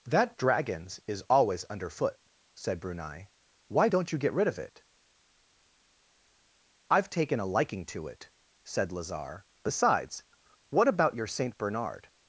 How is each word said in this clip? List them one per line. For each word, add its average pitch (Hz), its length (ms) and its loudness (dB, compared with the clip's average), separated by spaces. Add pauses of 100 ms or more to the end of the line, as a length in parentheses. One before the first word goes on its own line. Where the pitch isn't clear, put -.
"That 190 300 2
dragons 104 680 0
is 101 240 -6
always 113 360 4
underfoot," 98 540 -4 (360)
said 95 240 -4
Brunei. 85 500 -10 (380)
"Why 156 200 2
don't 180 280 0
you 156 40 -2
get 135 140 0
rid 165 160 2
of - 100 -2
it?" - 240 -12 (2000)
"I've 190 200 4
taken 151 280 0
a 101 80 -2
liking 95 420 0
to 78 200 -8
it," - 220 -14 (340)
said 92 300 -2
Lazar. 82 500 -8 (180)
"Besides, 110 640 0 (460)
what 208 180 6
about 170 280 2
your 113 120 -4
Saint 127 300 -4
Bernard?" 107 520 -4 (180)